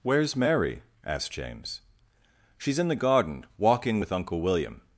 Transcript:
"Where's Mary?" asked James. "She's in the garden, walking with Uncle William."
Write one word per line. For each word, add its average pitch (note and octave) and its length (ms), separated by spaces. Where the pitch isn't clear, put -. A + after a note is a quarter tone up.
"Where's C#3+ 320
Mary?" B2+ 460
asked - 260
James. A#1+ 500
"She's C#3 220
in F3 80
the D#3+ 80
garden, A2 500
walking A2+ 420
with G2 160
Uncle F2+ 280
William." E2 420